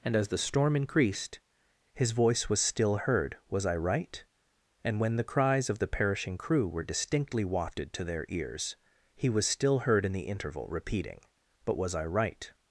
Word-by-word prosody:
And 115 - 0
as 105 -2 +2
the - - -1
storm 145 +2 +3
increased, 140 -6 +1 0.5
his 125 -3 +1
voice 115 0 +3
was 105 -1 +3
still 105 -1 +3
heard, - - 0
'was 100 +1 -1
I 85 - +1
right?' 85 +2 -2 0.6
And 110 -2 -1
when 115 0 +1
the 120 - +1
cries 135 +1 +2
of 105 - -1
the - - 0
perishing 100 -2 -1
crew 145 - +1
were 85 -1 -5
distinctly 140 - -1
wafted 90 -3 -4
to - - -4
their 85 -2 -5
ears, - - -4 0.4
he 135 - 0
was 105 -3 +3
still 140 -1 +3
heard 110 -4 +4
in 100 - -1
the 95 -1 -4
interval 100 +2 -7
repeating, - - -5 0.5
'But - - 0
was 95 0 -2
I 80 -2 -3
right?' 105 +5 -2
105 Hz, 185 wpm, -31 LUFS, 95-125 Hz, 0.6 s, heard